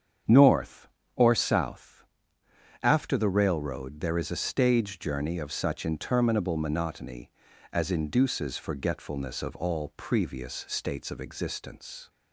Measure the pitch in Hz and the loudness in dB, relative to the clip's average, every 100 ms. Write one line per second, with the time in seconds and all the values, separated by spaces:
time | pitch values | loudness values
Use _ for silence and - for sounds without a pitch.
0 | _ _ - 123 139 73 65 - - _ | _ _ 6 10 10 6 -2 -18 -20 _
1 | _ - 120 120 - 95 65 - - _ | _ 4 4 4 2 0 0 -8 -20 _
2 | _ _ _ _ _ _ _ - 117 147 | _ _ _ _ _ _ _ -2 2 2
3 | - 120 104 95 98 82 73 67 67 76 | 2 0 2 4 4 2 -2 -6 -8 -4
4 | 82 85 80 87 - - 127 120 101 - | -2 -2 -2 -4 -4 0 2 2 0 -6
5 | 82 71 76 85 76 - 85 78 82 80 | -4 -2 -2 -4 -6 -4 -4 -2 -2 -4
6 | - 123 120 110 90 82 76 80 82 - | 0 0 2 0 0 -2 -2 -2 -4 -6
7 | 64 62 64 _ _ - - 85 80 85 | -12 -12 -14 _ _ -20 -6 -4 0 -2
8 | 76 123 131 - 71 - - 71 87 80 | 0 2 0 0 -6 -6 -8 -4 -4 -4
9 | - 71 67 - 69 - 87 82 76 - | -6 -6 -6 -6 -8 -4 -4 -4 -6 -12
10 | - 117 80 65 64 - - - - 71 | -2 -2 -2 -6 -10 -12 -10 -8 -6 -6
11 | - 65 - - 85 - - - - - | -8 -12 -12 -8 -6 -6 -12 -16 -16 -18
12 | - _ _ | -20 _ _